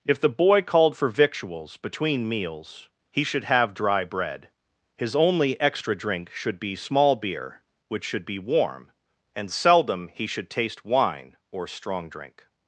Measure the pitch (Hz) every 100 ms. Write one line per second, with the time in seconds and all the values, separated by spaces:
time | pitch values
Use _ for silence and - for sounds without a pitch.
0 | - 131 151 117 180 202 185 170 160 -
1 | 131 110 147 - 95 82 78 - 107 -
2 | 156 135 113 113 87 78 78 - - _
3 | _ - 151 139 104 127 117 98 107 101
4 | 87 92 85 67 - _ _ _ _ -
5 | 117 139 170 180 139 127 143 - - 98
6 | 107 90 85 - 120 92 101 95 - 139
7 | 143 120 104 78 65 - _ _ _ 107
8 | - 107 85 98 98 156 95 65 64 _
9 | _ _ _ - 101 - 175 175 120 92
10 | 87 - 107 - 95 - 113 - 104 127
11 | 107 73 65 _ _ 95 87 - 104 95
12 | 82 78 69 _ _ _